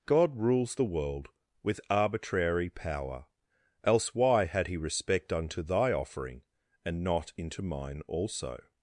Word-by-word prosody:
God 155 -1 +5
rules 120 +2 +2
the 135 - +3
world 70 - -4 0.3
with 105 +1 -1
arbitrary 95 -4 +2
power, 70 -7 -7 0.6
else 110 +1 +4
why 125 +1 +6
had 90 -3 0
He 90 -1 -5
respect 80 -1 -1
unto 80 +1 -3
thy 75 - +3
offering, 65 +1 -5 0.4
and 85 0 -3
not 85 -3 0
into 85 +1 -7
mine 70 -3 -6
also?" 60 -1 -4
85 Hz, 135 wpm, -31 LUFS, 75-105 Hz, 0.6 s, why